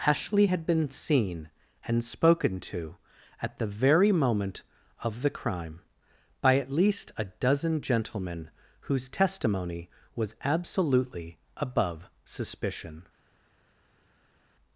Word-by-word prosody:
Ashley 205 +7 +4
had 180 -4 -1
been 160 -4 +2
seen 95 - 0 0.4
and 115 0 +1
spoken 140 - +3
to 85 -3 -7 0.5
at - - -5
the 115 - -1
very 140 - +5
moment 115 - +1 0.4
of 115 +3 -4
the 145 - +4
crime 85 - -5 0.6
by 130 0 +6
at 135 -1 -4
least 195 +8 +2
a 110 - -1
dozen 140 - 0
gentlemen 95 -9 -2 0.3
whose 130 -2 -1
testimony 100 - 0 0.2
was 110 -2 -3
absolutely 130 - 0 0.2
above 95 -9 -2 0.2
suspicion. 80 +1 -4
125 Hz, 105 wpm, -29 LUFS, 95-155 Hz, 0.6 s, by